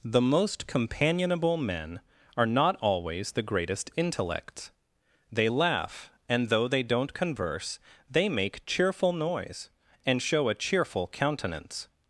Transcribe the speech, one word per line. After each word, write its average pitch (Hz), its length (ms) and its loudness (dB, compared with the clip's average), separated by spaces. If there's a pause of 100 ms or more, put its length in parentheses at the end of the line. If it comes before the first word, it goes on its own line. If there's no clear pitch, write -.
The 120 180 4
most 151 440 2
companionable 165 920 0
men 87 420 -4 (360)
are 120 120 4
not 139 300 4
always 90 560 0
the 117 100 0
greatest 95 520 -2
intellects. - 760 -4 (600)
They 113 160 4
laugh, 123 680 -2 (180)
and 120 200 2
though 113 200 4
they 131 140 2
don't 123 320 0
converse, 101 680 -4 (300)
they 170 180 2
make 101 380 -2
cheerful 185 480 0
noise, 156 560 -6 (360)
and 127 160 2
show 147 280 2
a 104 40 0
cheerful 139 540 -2
countenance. 117 800 -4 (220)